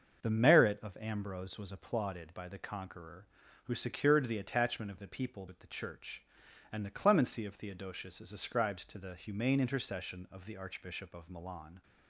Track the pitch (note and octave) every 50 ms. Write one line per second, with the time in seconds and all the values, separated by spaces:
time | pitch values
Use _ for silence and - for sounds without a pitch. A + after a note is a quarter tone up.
0 | _ _ _ _ - A2+ A2 A2 A#2 C3+ E3+ D#3+ B2+ G#2 G#2 - - G#2 - -
1 | A2 A2 A2 G#2 G2+ G#2 F#2+ F#2 F#2 F#2+ - - G2+ F2+ F#2+ F2+ - - - A2+
2 | G#2 G2 F2+ F2 E2 D#2+ F2 F#2 F2+ F2+ G2 F#2 - - G#2 G2 F#2+ F2 - F2+
3 | E2 D#2+ E2 F#2 G2+ _ _ _ - - - - _ - A#2+ - - - - -
4 | - C#3+ D3+ D3+ C3+ A2+ A2+ G#2 F#2+ - - A#2+ A#2+ A#2+ - - A2 G2+ G2 E2+
5 | G2+ F#2 - - C3 B2 - G2+ F#2+ E2+ F2+ _ - - - - - F#2 D#2 -
6 | - - - - _ _ _ - - - - - - - - G#2+ G2+ G2 - -
7 | - G3 G#3+ E3+ B2 - - - G#2+ G2+ - - - G2+ F#2+ F2+ G2 F#2+ F2+ -
8 | - F#2 - - F2+ F2+ G#2 G2 - - - A#2+ A2+ G#2 G2 F#2 - - - G2+
9 | F#2 F#2 F2+ - - - G2 G#2 A#2 C3 C3+ C#3 C3 B2 C3+ C3 - - G#2 F2+
10 | - - - F2+ F2+ - - F#2+ F2+ G#2 G#2 F#2+ F#2+ F#2 - - - F#2 E2+ -
11 | G2 F2+ - F2 D#2+ E2 F#2 E2+ E2+ F#2 F#2 E2 D#2 D#2+ E2+ F#2 _ _ _ _
12 | _